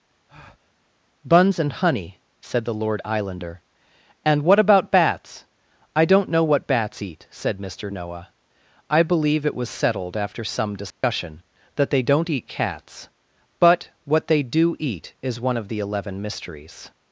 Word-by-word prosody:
'Buns 180 +2 +6
and 145 -3 0
honey,' 100 - -1 0.2
said 120 -2 -3
the 115 - -2
Lord 110 -1 -2
Islander; 90 -5 -5 0.6
'and 150 -1 +4
what 195 +7 +6
about 205 -3 +5
bats?' - - +1 0.5
'I 160 - +6
don't 190 +3 +4
know 165 0 +3
what 150 -3 +2
bats 115 -6 -1
eat,' 95 -6 -10
said 100 - -4
Mister 95 +1 -8
Noah; 85 -2 -9 0.6
'I 155 +2 +5
believe 155 -3 +1
it 150 - 0
was 125 -2 -5
settled 95 -3 -2
after 105 +2 -5
some 105 -2 -3
discussion 95 -5 -4 0.3
that 140 -1 +1
they 135 -3 +2
don't 145 +7 +2
eat 140 -8 -3
cats. - - -6 0.5
But 175 0 +5 0.2
what 155 +2 0
they 155 -2 +4
do 160 +6 +1
eat 120 - -6
is 125 -3 -4
one 125 0 -1
of 110 -4 -6
the 110 - -4
eleven 100 -1 -5
mysteries. 85 -7 -10
120 Hz, 155 wpm, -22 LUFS, 100-155 Hz, 0.6 s, Buns